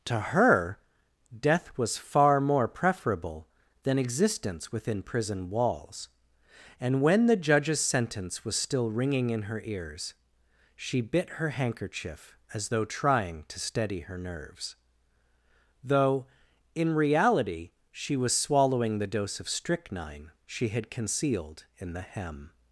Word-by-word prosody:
To - - -1
her, - - +5 0.6
death 155 +8 +2
was 115 -5 0
far 145 -1 +5
more 140 0 +3
preferable 90 - -2 0.4
than 135 0 +2
existence 125 - -1
within 110 -3 -4
prison 105 -5 -4
walls, 105 - -3 0.7
and 130 +2 0
when 195 +11 +6
the 230 - +7
judge's 155 -4 +3
sentence 115 -10 -1
was 110 -3 -3
still 125 -5 0
ringing 125 +2 0
in 115 -2 -2
her 110 +1 -7
ears 90 -9 -8 0.7
she 130 - -1
bit 165 +11 -1
her 160 -1 -3
handkerchief 125 - -6 0.2
as 105 -2 -4
though 110 -2 0
trying 105 - 0
to - - -12
steady 105 -6 -3
her 90 -2 -12
nerves, 90 -4 -10 1.1
though 135 -1 +2 0.5
in 165 0 +1
reality 155 - +3 0.2
she 145 - -4
was 125 -2 +2
swallowing 130 -7 +3
the 105 - -2
dose 100 -1 -4
of - - -8
strychnine 85 - -5 0.2
she 120 - -3
had 115 0 -5
concealed 105 - -3
in 90 -3 -10
the 90 - -8
hem. 80 -8 -11
120 Hz, 130 wpm, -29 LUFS, 95-140 Hz, 1.1 s, the